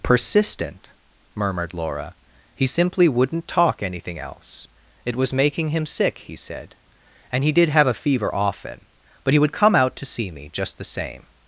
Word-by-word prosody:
"Persistent!" 125 Hz, -, +3 dB, 0.5 s
murmured 90 Hz, -5 st, -3 dB
Laura. 80 Hz, -2 st, -6 dB, 0.4 s
"He 135 Hz, -, +1 dB
simply 175 Hz, +5 st, +4 dB
wouldn't 135 Hz, +5 st, -1 dB
talk 170 Hz, -10 st, +1 dB
anything 90 Hz, -2 st, -7 dB
else. -, -, -6 dB, 0.4 s
It 120 Hz, 0 st, -4 dB
was 130 Hz, 0 st, +2 dB
making 145 Hz, +4 st, +1 dB
him 155 Hz, 0 st, -2 dB
sick, -, -, +1 dB
he -, -, -14 dB
said. -, -, -7 dB, 0.6 s
And 125 Hz, +2 st, -1 dB
he 155 Hz, +1 st, +2 dB
did 170 Hz, 0 st, +5 dB
have 150 Hz, -2 st, +5 dB
a 125 Hz, -, +1 dB
fever 130 Hz, -2 st, -1 dB
often. 100 Hz, -1 st, -4 dB, 0.4 s
But 135 Hz, -, +2 dB
he 150 Hz, -, +6 dB
would 150 Hz, 0 st, +2 dB
come 210 Hz, 0 st, +4 dB
out 130 Hz, 0 st, +3 dB
to -, -, -5 dB
see 115 Hz, -7 st, +1 dB
me 75 Hz, -2 st, -15 dB
just -, -, -2 dB
the -, -, -6 dB
same. -, -, -2 dB
130 Hz, 180 wpm, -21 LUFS, 100-155 Hz, 0.6 s, he